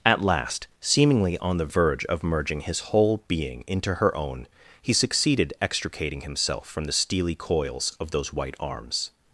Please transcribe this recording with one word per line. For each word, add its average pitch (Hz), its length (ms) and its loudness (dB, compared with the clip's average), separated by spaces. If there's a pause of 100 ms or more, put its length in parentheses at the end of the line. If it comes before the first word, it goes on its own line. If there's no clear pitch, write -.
At 113 160 6
last, 85 460 0 (120)
seemingly 120 580 4
on 90 200 0
the 82 80 0
verge 76 400 2
of 82 180 -2
merging 78 380 -2
his - 180 -4
whole 107 480 2
being 67 400 -4
into 95 280 -2
her - 200 2
own, 65 320 -6 (340)
he 123 120 0
succeeded 117 680 2
extricating 73 640 -4
himself - 460 -4
from 78 180 -6
the 71 60 -4
steely 87 440 0
coils 69 640 -2
of 80 120 -6
those 73 200 -2
white 69 280 -6
arms. 62 500 -6 (240)